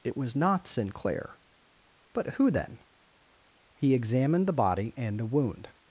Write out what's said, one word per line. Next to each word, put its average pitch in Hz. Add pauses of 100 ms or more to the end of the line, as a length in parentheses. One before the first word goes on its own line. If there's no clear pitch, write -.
It -
was 127
not 180
Sinclair. - (760)
But -
who, 269
then? 85 (960)
He 135
examined 131
the 190
body 104
and 107
the 113
wound. 120 (200)